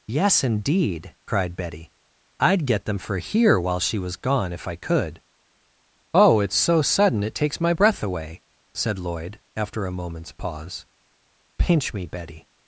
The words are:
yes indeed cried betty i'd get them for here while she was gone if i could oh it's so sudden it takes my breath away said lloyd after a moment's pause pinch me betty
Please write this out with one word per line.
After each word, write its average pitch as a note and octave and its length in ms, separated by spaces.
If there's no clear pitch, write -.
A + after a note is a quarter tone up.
yes E3 360
indeed A2+ 720
cried F#2 280
betty E2 360
i'd E3 260
get A2+ 200
them G#2 120
for F#2+ 220
here G3 400
while F2+ 200
she G#2 200
was F2+ 180
gone A#2+ 340
if E2+ 160
i F2+ 80
could F2 460
oh E3 280
it's G2+ 160
so E3+ 260
sudden D3+ 400
it G#2+ 140
takes D3+ 260
my E3+ 120
breath G3+ 320
away E2+ 400
said G#2+ 240
lloyd F2 440
after G#2+ 300
a F#2 120
moment's E2+ 320
pause D#2+ 560
pinch - 360
me F#2 140
betty D#2+ 400